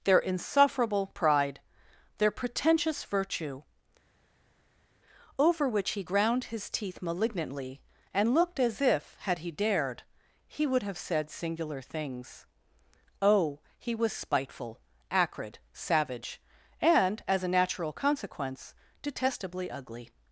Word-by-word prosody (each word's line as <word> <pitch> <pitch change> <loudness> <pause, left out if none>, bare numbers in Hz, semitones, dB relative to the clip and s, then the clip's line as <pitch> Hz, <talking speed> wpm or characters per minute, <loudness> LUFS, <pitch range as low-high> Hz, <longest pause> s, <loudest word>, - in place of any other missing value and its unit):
their 190 -1 +7
insufferable 210 +1 +3
pride, 145 -6 +2 0.6
their 210 0 +4
pretentious 315 +7 +1
virtue: 170 -9 -3 1.8
over 305 -1 +4
which 210 -5 0
he 200 -3 -4
ground 210 +7 +2
his 225 -3 -6
teeth 195 -5 -4
malignantly, 165 - -3 0.3
and 215 +5 +3
looked 345 -1 +3
as 240 0 +1
if, 205 - +2
had 180 -3 -1
he 170 +1 -6
dared, 205 +5 0 0.5
he 300 - -1
would 260 -2 +2
have 200 -3 -5
said 155 -3 -2
singular 165 -4 -5
things. 135 -3 -8 0.8
Oh! 185 -8 +4 0.2
he 235 -1 -3
was 225 -2 0
spiteful, 130 -5 -3 0.3
acrid, - - 0
savage; 130 - -1 0.4
and, 215 - +5
as 190 -1 +2
a - - 0
natural 180 -3 +1
consequence, 185 - -3 0.3
detestably 200 -10 -2
ugly. 120 -2 -10
190 Hz, 115 wpm, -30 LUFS, 155-235 Hz, 1.8 s, their